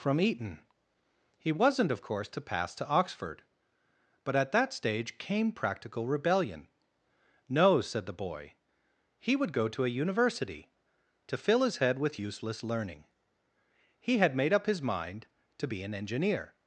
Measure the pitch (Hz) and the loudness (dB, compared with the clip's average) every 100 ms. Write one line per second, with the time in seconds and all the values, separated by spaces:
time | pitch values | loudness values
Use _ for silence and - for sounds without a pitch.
0 | 143 143 208 160 110 78 _ _ _ _ | 2 2 2 0 -8 -10 _ _ _ _
1 | _ _ _ _ 160 156 254 269 185 113 | _ _ _ _ -4 2 2 2 0 -2
2 | - 104 104 - - 92 87 - - 151 | -2 -4 -4 -10 -6 -4 -4 -6 0 0
3 | 180 - - 76 _ _ _ _ _ _ | 0 -6 -10 -10 _ _ _ _ _ _
4 | _ _ - 135 135 220 262 - 113 107 | _ _ 0 0 2 2 0 -2 -2 -2
5 | 117 - - 208 220 220 104 95 104 - | -4 -10 -4 -2 -2 -2 -4 -4 -8 -6
6 | 117 143 170 190 143 78 - _ _ _ | -2 0 2 0 0 -8 -16 _ _ _
7 | _ _ _ _ - 135 190 160 - 113 | _ _ _ _ -2 6 6 6 2 -4
8 | 98 87 95 73 73 _ _ _ _ _ | -4 -6 -6 -6 -12 _ _ _ _ _
9 | _ _ - 269 254 127 113 - 127 123 | _ _ -2 0 0 2 0 0 -2 0
10 | 165 190 240 - 127 76 - _ _ _ | 0 2 0 0 -8 -8 -16 _ _ _
11 | _ _ - 131 - 233 262 - 127 131 | _ _ -8 -2 2 4 4 2 2 2
12 | 147 123 101 - 110 110 113 117 101 73 | -2 -2 -8 -6 -6 -6 -2 -2 -4 -8
13 | - _ _ _ _ _ _ _ _ _ | -20 _ _ _ _ _ _ _ _ _
14 | - 247 175 131 143 202 208 190 135 92 | 0 4 4 4 2 2 2 -2 -2 -2
15 | 82 104 - _ _ - 139 101 98 101 | -4 -10 -14 _ _ -8 -6 -4 -6 -6
16 | 101 120 190 147 76 _ | -4 0 0 0 -4 _